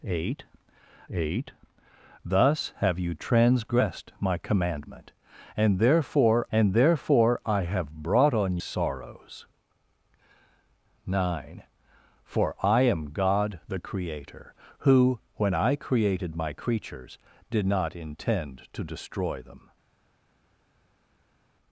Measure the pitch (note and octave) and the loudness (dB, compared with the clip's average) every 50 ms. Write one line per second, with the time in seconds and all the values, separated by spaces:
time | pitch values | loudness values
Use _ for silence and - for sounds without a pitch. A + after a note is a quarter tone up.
0 | - G#2+ F2+ E2 E2 G2 D3 - - _ - - _ _ _ _ - _ - - | -2 -2 -2 -2 -2 -4 -6 -6 -10 _ -20 -20 _ _ _ _ -20 _ -20 -20
1 | - - G2 F2+ E2 D#2 E2+ A2+ C#3 - - _ - _ _ _ _ _ _ _ | -14 -8 -4 -2 -2 0 -2 -2 -4 -6 -14 _ -20 _ _ _ _ _ _ _
2 | - - - - _ F2+ F#2 F#2+ A#2 C#3 D3+ - - - - - A#2 F#2+ F2 F2 | -20 -20 -20 -14 _ 0 4 4 4 4 2 0 -6 -12 -6 0 0 0 0 0
3 | F2+ E2+ E2+ - - - B2 A#2 A#2 A#2+ B2+ B2 G#2+ - A#2+ A#2+ A#2 F#2 - - | -2 -4 -4 -6 -2 2 4 4 6 4 4 2 0 0 0 0 0 0 -4 -10
4 | - - _ _ G2 F#2 F2+ E2+ - - A2 F#2 F2 F2 D#2+ D2+ D2 - - - | -18 -20 _ _ -2 -2 -2 -2 -2 0 0 2 2 0 -2 -6 -8 -12 -16 -18
5 | - - _ _ _ _ - - - - - - G#2+ G#2+ G2 F#2 A2 B2 D3+ E3 | -20 -20 _ _ _ _ -20 -20 -20 -10 -2 0 2 2 4 4 4 4 4 2
6 | D3 - - D3 B2 A2 A2 A#2+ - _ - A2 A2 G2 F#2 A2+ B2+ D#3+ E3+ D3 | 0 0 0 2 4 4 4 2 0 _ 2 2 2 4 4 4 4 4 2 0
7 | - - D3 A#2+ A2+ A#2 B2 - _ - G#2 G2+ F2+ E2 G2+ F#2+ E2 C#2+ D#2 D#2 | 2 2 4 4 4 2 2 -2 _ -2 -2 0 0 -2 -2 -2 -4 -4 -8 -8
8 | D2+ E2 G2 A#2+ C#3 D3+ B2 A2 G2+ F#2 F2+ F2 - - - F#2+ F2 D2+ C#2 - | -4 0 2 4 4 4 2 0 0 0 -2 -4 -4 -6 -4 -2 -2 -2 -2 -6
9 | B2 A#2+ A2+ - - - - - - _ _ _ _ _ _ _ _ _ _ _ | -10 -14 -16 -18 -20 -20 -20 -20 -20 _ _ _ _ _ _ _ _ _ _ _
10 | _ _ _ _ _ _ _ _ _ _ _ _ _ _ _ _ _ _ _ _ | _ _ _ _ _ _ _ _ _ _ _ _ _ _ _ _ _ _ _ _
11 | _ F#2+ F#2+ G2 F#2 F2+ E2+ D2+ - - F2 G2+ - _ _ _ _ _ _ _ | _ -2 0 0 0 0 -2 -4 -6 -10 -16 -16 -18 _ _ _ _ _ _ _
12 | _ _ _ _ _ _ - A2+ G2 D#2 - - - G2 G#2+ B2 C3 B2 G2 D#2+ | _ _ _ _ _ _ 0 0 0 0 -2 -2 0 2 2 4 4 2 2 0
13 | D2+ D2 D2+ F2+ F#2+ F#2+ G2 G2+ G#2 G#2 G2 E2 _ - G2 F#2 - - - F#2+ | -4 -6 -4 0 0 2 2 2 0 -2 -6 -12 _ -8 -8 -8 -6 -6 -6 -4
14 | F2+ E2+ D#2 D2+ D2 - - D2+ - - _ _ - - - _ - C3+ C3+ C3 | -4 -4 -6 -8 -10 -14 -18 -18 -18 -20 _ _ -20 -20 -20 _ 2 4 6 6
15 | B2+ B2+ B2+ - _ _ _ - G#2+ G2+ F#2 E2 F#2+ A#2 D3 C#3+ - - C3+ A#2 | 4 2 0 -4 _ _ _ -2 0 0 2 2 2 0 0 -2 -2 0 0 2
16 | G#2+ G2+ F#2+ F2+ G2 E2+ D#2+ E2+ E2 D#2 D2+ - - - A#2 A2 - - - C2+ | 2 2 0 0 -4 -6 -4 -4 -6 -6 -6 -6 -2 -2 -2 -2 -4 -8 -14 -14
17 | B1 - - _ _ _ _ _ _ _ - G#2+ G2 F#2+ G2+ F#2+ E2+ D#2+ - F2 | -14 -16 -20 _ _ _ _ _ _ _ -2 0 0 2 0 0 0 -2 -4 -8
18 | D#2+ D#2 D2+ - - B2 A2 F#2 D2+ C#2+ C2 B1+ - - - - F#2 D#2+ D#2+ - | -10 -10 -10 -6 -2 -2 0 0 -2 -6 -10 -16 -18 -14 -10 -8 -8 -8 -8 -12
19 | - - - G2+ F#2 E2+ D2+ C2+ B1+ - - - - _ _ _ _ _ _ _ | -12 -10 -6 -4 -4 -4 -4 -6 -10 -14 -20 -20 -20 _ _ _ _ _ _ _
20 | _ _ _ _ _ _ _ _ _ _ _ _ _ _ _ _ _ _ _ _ | _ _ _ _ _ _ _ _ _ _ _ _ _ _ _ _ _ _ _ _
21 | _ _ _ _ _ _ _ _ _ _ _ _ _ _ | _ _ _ _ _ _ _ _ _ _ _ _ _ _